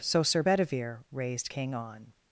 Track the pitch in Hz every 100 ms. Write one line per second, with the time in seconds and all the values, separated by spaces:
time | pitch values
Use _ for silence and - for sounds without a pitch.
0 | - 170 156 170 156 190 175 131 117 117
1 | - 135 123 123 - 143 131 123 113 110
2 | 113 _ _